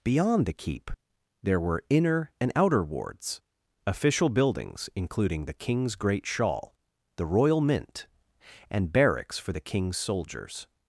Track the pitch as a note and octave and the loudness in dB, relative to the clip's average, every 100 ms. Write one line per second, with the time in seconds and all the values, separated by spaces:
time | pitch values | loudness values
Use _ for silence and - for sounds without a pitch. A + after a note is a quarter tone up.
0 | - C3+ G3+ A#3 G2+ - - C2+ - - | 2 2 2 2 0 -2 -6 -8 -8 -10
1 | _ _ _ _ G2+ F#2 E2+ E2 _ D3 | _ _ _ _ 0 2 2 -2 _ 2
2 | E3 D#3+ D#3+ _ B2 - F#3+ B2+ D#2 C#2+ | 4 0 -4 _ -2 2 2 2 0 -6
3 | G1+ - - - _ _ _ _ - - | -8 -10 -12 -12 _ _ _ _ -4 0
4 | D3+ - E3 A2+ C3+ G#2 G1+ - - - | 0 2 2 4 2 0 -8 -10 -10 -6
5 | F2+ - G2 D#2+ D2 - - B2 B2+ G#2 | -4 0 0 0 -4 -6 -2 -2 -2 -2
6 | G2+ G2+ - - G#2+ B1 - _ _ _ | -2 0 -4 -2 0 -2 -8 _ _ _
7 | _ - E2 F#2+ D3 D#3+ D3 A#2 - - | _ -6 0 4 4 4 2 0 -2 -16
8 | - _ _ _ - - - G#2 F2 B2 | -18 _ _ _ -20 -20 -6 -2 0 4
9 | C#3 B1+ - - - D#2+ - G#2 F#2 F#2 | 4 2 -6 -10 -8 -8 -4 -2 -2 -4
10 | - G2 D#2+ B1 G1+ - - _ | -4 -4 -6 -12 -14 -16 -18 _